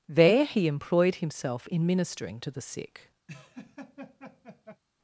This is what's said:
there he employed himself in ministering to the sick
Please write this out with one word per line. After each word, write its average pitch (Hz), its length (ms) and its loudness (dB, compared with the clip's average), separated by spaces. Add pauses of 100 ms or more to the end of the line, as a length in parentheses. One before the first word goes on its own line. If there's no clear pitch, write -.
there 170 360 6
he 214 200 0
employed 175 500 2
himself 135 520 -8
in 165 200 -2
ministering 170 560 -2
to 135 120 -10
the 131 80 -12
sick - 500 -14 (1900)